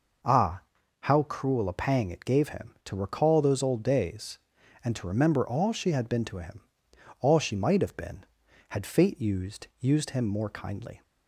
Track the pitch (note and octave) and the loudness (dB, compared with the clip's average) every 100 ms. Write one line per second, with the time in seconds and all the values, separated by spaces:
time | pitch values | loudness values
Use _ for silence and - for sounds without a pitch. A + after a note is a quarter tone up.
0 | _ _ B2+ B2+ F#2 F2 _ _ _ _ | _ _ 2 4 4 -2 _ _ _ _
1 | - D3 C#3+ - C3+ B2+ F#2+ - - C3+ | 2 2 2 -4 -2 0 -2 -2 0 0
2 | F#2+ E2 - C3+ D3+ - - _ - F#2+ | 0 -6 0 2 2 -4 -12 _ -10 -6
3 | G2 - D#3 D#3+ C#3+ C3 C3+ A#2+ A2 C#3 | -6 0 4 4 4 2 0 -2 0 0
4 | E2+ G#2+ - - _ _ _ - A#2+ A2 | 0 -6 -14 -16 _ _ _ -8 -6 -4
5 | F2 G2+ D#3+ C#3+ - D3 G#3 A3 F#3 C#3+ | -2 2 4 2 0 0 -2 0 -2 -2
6 | A#2 A#2+ A2+ F#2+ E2 - _ _ _ - | 0 -2 -2 -6 -12 -16 _ _ _ -20
7 | - - C3 D#3 - G2+ G2+ C3+ G#2+ - | -20 0 4 4 2 -2 2 2 0 -4
8 | - - - _ _ _ _ - F#2+ - | -10 -12 -18 _ _ _ _ -8 0 2
9 | F#3+ - A2 F#2+ F#2 - - _ B2+ D3+ | 2 2 -2 -2 -4 -10 -20 _ 0 0
10 | - C3 A2+ G#2 G#2+ - F#2+ G2 A2+ - | 0 -2 0 -2 -4 -6 -8 -8 -10 -16
11 | _ _ | _ _